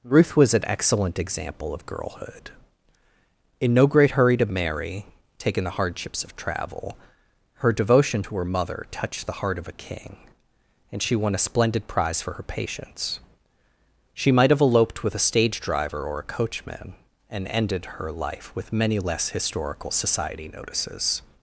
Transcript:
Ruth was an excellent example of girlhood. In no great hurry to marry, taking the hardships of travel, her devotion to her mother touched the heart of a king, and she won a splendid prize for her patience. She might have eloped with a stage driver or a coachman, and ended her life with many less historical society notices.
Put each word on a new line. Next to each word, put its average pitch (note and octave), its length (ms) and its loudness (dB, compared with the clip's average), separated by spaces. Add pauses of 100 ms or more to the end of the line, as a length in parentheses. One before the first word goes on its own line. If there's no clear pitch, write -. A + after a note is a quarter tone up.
Ruth C#3 320 6
was C3 200 8
an G#2 100 2
excellent G2+ 540 0
example D#2 560 -6
of - 100 -14
girlhood. - 640 -10 (1080)
In B2 120 2
no B2+ 140 8
great C#3+ 260 6
hurry B2 260 6
to A#2+ 100 2
marry, F2 580 -4 (320)
taking G2 260 -2
the F2+ 140 -4
hardships - 460 -4
of - 120 -14
travel, - 640 -8 (600)
her A#2 140 2
devotion A2+ 520 4
to G#2 160 -6
her F2+ 80 -2
mother F2 480 -2
touched - 340 -8
the - 140 -8
heart F#2+ 180 -2
of E2+ 80 -10
a D#2 60 -12
king, - 420 -14 (760)
and G#2 100 -4
she A#2 140 0
won G#2 180 2
a - 100 0
splendid A2+ 440 0
prize E2 320 0
for - 140 -8
her - 100 -12
patience. - 720 -8 (960)
She - 160 2
might B2+ 200 6
have D3 100 6
eloped A#2 420 4
with G#2 140 -2
a - 80 0
stage A2+ 340 2
driver D2 440 -4
or D2 180 -4
a - 100 -12
coachman, - 640 -6 (340)
and G2 200 -6
ended G2+ 380 -2
her D#2+ 260 -8
life D2+ 420 -8
with - 180 -6
many A2 280 0
less E2+ 300 -4
historical - 600 -6
society - 580 -4
notices. - 720 -6 (200)